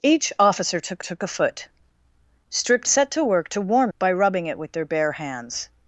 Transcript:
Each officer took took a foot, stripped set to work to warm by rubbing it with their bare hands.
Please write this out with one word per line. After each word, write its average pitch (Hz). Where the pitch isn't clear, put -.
Each 302
officer 196
took -
took -
a 190
foot, -
stripped -
set 277
to 320
work 185
to 208
warm 226
by 185
rubbing 185
it 156
with 156
their 160
bare 156
hands. 127